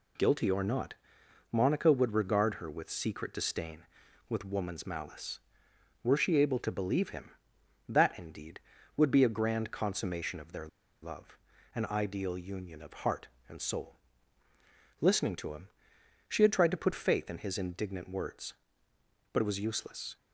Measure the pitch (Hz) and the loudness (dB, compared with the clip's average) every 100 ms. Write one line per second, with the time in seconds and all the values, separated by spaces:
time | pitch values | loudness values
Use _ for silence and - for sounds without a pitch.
0 | _ - 101 143 101 95 98 127 73 - | _ 2 2 4 2 2 0 -2 -4 -12
1 | _ _ _ - _ 113 127 151 165 131 | _ _ _ -20 _ 2 4 4 4 4
2 | 123 107 95 104 107 101 82 78 80 - | 2 2 2 2 2 0 -8 -8 -8 -6
3 | 110 - - - - - 82 80 - _ | -4 -4 -6 -4 -4 -4 -8 -12 -18 _
4 | - _ _ 110 98 98 87 85 - 82 | -20 _ _ -6 -2 -4 -4 -6 -6 -6
5 | 76 - - - _ _ _ _ _ _ | -8 -12 -12 -14 _ _ _ _ _ _
6 | 117 147 - 156 147 127 - 95 92 143 | 0 2 4 4 4 2 -2 -2 0 0
7 | 196 76 - - _ _ _ _ - 120 | 0 -6 -12 -20 _ _ _ _ 0 4
8 | 165 - 85 80 78 87 _ - - - | 4 0 -12 -12 -14 -16 _ -20 -10 2
9 | 151 139 123 113 110 113 110 - 104 95 | 6 8 6 4 0 0 -4 -2 -2 0
10 | 95 87 - 80 78 85 78 _ _ _ | -2 -2 -4 -6 -8 -10 -10 _ _ _
11 | 82 76 - - _ _ _ 120 110 107 | -10 -10 -12 -20 _ _ _ -6 -2 0
12 | 104 98 95 90 90 95 90 78 78 - | -2 -2 -2 -2 -6 -8 -8 -12 -14 -2
13 | 120 - - _ - 87 - 90 71 _ | 0 0 -6 _ -16 -8 -4 -4 -6 _
14 | _ _ _ _ _ _ _ _ _ _ | _ _ _ _ _ _ _ _ _ _
15 | 160 208 123 85 78 78 92 _ _ _ | 2 4 0 -2 -6 -8 -12 _ _ _
16 | _ _ _ - 214 - 170 165 - - | _ _ _ 4 6 6 2 4 0 0
17 | - 117 - 85 101 98 92 87 104 95 | 0 0 0 -6 -4 -2 -4 -4 -4 -4
18 | 92 92 80 - - - _ _ _ _ | -6 -4 -6 -8 -14 -14 _ _ _ _
19 | _ _ _ 123 107 98 107 - - - | _ _ _ 0 0 0 -2 -4 -8 -12
20 | - - _ | -12 -14 _